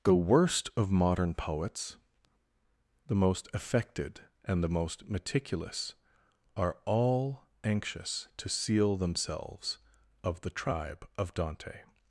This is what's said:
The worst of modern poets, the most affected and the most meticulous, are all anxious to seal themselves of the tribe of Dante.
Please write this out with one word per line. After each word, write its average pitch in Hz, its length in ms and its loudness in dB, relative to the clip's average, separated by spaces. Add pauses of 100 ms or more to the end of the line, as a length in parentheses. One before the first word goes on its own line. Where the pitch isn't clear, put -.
The 95 120 8
worst 117 600 4
of 98 160 0
modern 90 440 4
poets, - 600 -6 (1080)
the - 80 -2
most 95 400 4
affected - 680 -4 (220)
and 90 200 0
the 85 40 0
most 85 400 -2
meticulous, - 840 -6 (640)
are 87 280 -2
all 127 580 0 (200)
anxious - 640 -4 (100)
to - 120 -8
seal 104 460 2
themselves - 840 -4 (460)
of 87 180 -4
the - 80 -4
tribe - 580 -4 (120)
of 95 160 -4
Dante. - 460 -4 (280)